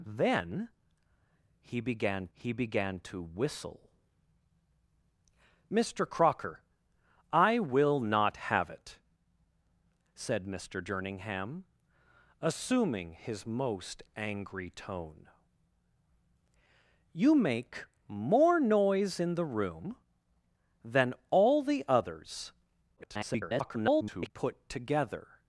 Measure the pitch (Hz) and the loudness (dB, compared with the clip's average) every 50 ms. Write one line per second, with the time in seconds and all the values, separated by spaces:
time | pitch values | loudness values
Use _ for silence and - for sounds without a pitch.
0 | 175 107 104 113 170 240 254 110 87 85 98 180 233 - _ _ _ _ _ _ | -12 -10 -4 0 0 2 2 0 -2 -4 -6 -6 -8 -8 _ _ _ _ _ _
1 | _ _ _ _ _ _ _ _ _ _ _ _ _ - - 120 110 127 120 110 | _ _ _ _ _ _ _ _ _ _ _ _ _ -8 -8 -4 -4 -4 -4 0
2 | 113 101 98 95 92 92 _ - - 123 117 123 127 113 110 107 98 98 92 90 | 0 -2 0 -2 -6 -8 _ -8 -6 -6 -4 -4 -4 -2 0 -2 -2 -2 -4 -8
3 | - - - 92 85 82 82 92 123 147 - - - - - - _ _ _ _ | -10 -10 -10 -10 -10 -8 -4 -4 -4 -4 -4 -8 -12 -14 -14 -16 _ _ _ _
4 | _ _ _ _ _ _ _ _ _ _ _ _ _ _ _ _ _ _ _ _ | _ _ _ _ _ _ _ _ _ _ _ _ _ _ _ _ _ _ _ _
5 | _ _ _ _ _ _ _ _ _ _ _ _ _ _ 185 220 226 - - - | _ _ _ _ _ _ _ _ _ _ _ _ _ _ 0 0 0 0 -2 -4
6 | 180 - - - 165 156 135 - - - - - _ _ _ _ _ _ _ _ | -4 -4 2 4 4 4 4 2 -8 -10 -10 -12 _ _ _ _ _ _ _ _
7 | _ _ _ _ _ _ - 160 180 214 226 247 202 135 120 135 147 143 147 143 | _ _ _ _ _ _ 6 6 6 6 4 2 0 2 4 4 4 4 4 2
8 | 120 104 110 107 104 101 - - - - 110 95 87 - 82 - _ - - _ | 2 2 4 4 4 2 0 -2 -2 2 2 2 2 0 -6 -18 _ -20 -20 _
9 | _ _ _ _ _ _ _ _ _ _ _ _ _ _ _ _ _ _ _ _ | _ _ _ _ _ _ _ _ _ _ _ _ _ _ _ _ _ _ _ _
10 | _ _ _ - - - 120 104 92 98 98 90 - - - 98 90 98 101 95 | _ _ _ -12 -4 -4 -4 -2 -2 -6 -10 -10 -10 -8 -10 -8 -6 -4 -6 -4
11 | 95 95 98 95 95 110 101 95 98 107 147 185 190 _ _ _ _ _ _ _ | -4 -6 -8 -8 -8 -6 -6 -6 -6 -6 -10 -12 -14 _ _ _ _ _ _ _
12 | _ _ _ _ _ _ _ _ - 165 - - - - 254 254 233 170 117 95 | _ _ _ _ _ _ _ _ -4 -4 -4 -4 -4 0 0 2 2 0 0 -4
13 | 87 82 82 - - 127 110 98 - 117 113 123 139 127 104 92 92 - - - | -6 -8 -14 -12 -8 -8 -8 -8 -6 -6 -4 -4 -2 -4 -4 -6 -8 -14 -16 -16
14 | - _ _ 110 107 107 101 101 98 - - 95 90 87 _ - - - 98 90 | -18 _ _ -8 -8 -6 -6 -8 -8 -8 -8 -10 -10 -10 _ -14 -10 -8 -8 -8
15 | 82 78 78 85 87 - _ _ _ _ _ _ _ _ _ _ _ _ _ _ | -8 -10 -14 -20 -20 -20 _ _ _ _ _ _ _ _ _ _ _ _ _ _
16 | _ _ _ _ _ _ _ _ _ _ _ _ _ _ _ _ _ _ _ _ | _ _ _ _ _ _ _ _ _ _ _ _ _ _ _ _ _ _ _ _
17 | _ _ _ 165 202 294 320 294 214 147 117 117 123 _ - - - _ _ _ | _ _ _ 4 4 6 6 6 6 4 2 0 -4 _ -14 -16 -16 _ _ _
18 | _ - 107 101 104 131 196 262 311 349 349 339 285 214 214 208 202 196 196 190 | _ -10 -8 -6 0 4 6 8 8 8 6 4 4 4 6 6 6 4 4 2
19 | 208 190 - - 175 175 175 170 175 151 120 107 101 90 80 80 85 180 247 _ | 0 -2 -2 -2 -2 -2 0 -2 -2 -2 0 0 0 -2 -4 -8 -10 -12 -12 _
20 | _ _ _ _ _ _ _ _ _ _ _ _ _ _ _ _ - 117 113 135 | _ _ _ _ _ _ _ _ _ _ _ _ _ _ _ _ -16 0 2 2
21 | 127 123 127 _ _ _ 147 180 202 233 285 302 269 277 294 269 - - 131 117 | 2 2 0 _ _ _ 4 4 6 6 4 2 2 0 -2 -2 0 2 2 2
22 | 92 90 82 80 80 - - - - - _ _ _ _ _ _ _ _ _ _ | 2 0 -12 -12 -14 -14 -14 -14 -14 -14 _ _ _ _ _ _ _ _ _ _
23 | - _ - 104 107 - 135 113 98 85 110 - - - - 117 107 120 143 311 | -20 _ -8 -8 -6 -4 -4 -4 -4 -4 -4 -4 -4 -4 -4 0 2 2 2 2
24 | 107 104 - 92 82 - _ - - 127 - _ _ _ - 131 123 113 147 151 | 0 -2 -6 -8 -8 -8 _ -4 -4 -4 -4 _ _ _ -10 -10 -4 -2 0 0
25 | 139 101 92 78 - - - _ _ | 0 -2 -6 -10 -10 -16 -20 _ _